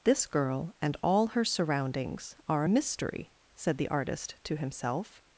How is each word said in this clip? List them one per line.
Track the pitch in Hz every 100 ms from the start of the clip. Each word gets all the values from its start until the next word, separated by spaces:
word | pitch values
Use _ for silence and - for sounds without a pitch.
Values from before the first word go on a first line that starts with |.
"This | - 277
girl | - 151 135 131 165 -
and | 147 -
all | 165 196 226
her | 233
surroundings | 226 - 160 143 135 131 127 - - - -
are | 151
a | 160
mystery," | 233 - - - - - _ _
said | - - 151
the | 151
artist | 147 131 - - -
to | - 151
himself. | 135 - 123 135 220 - _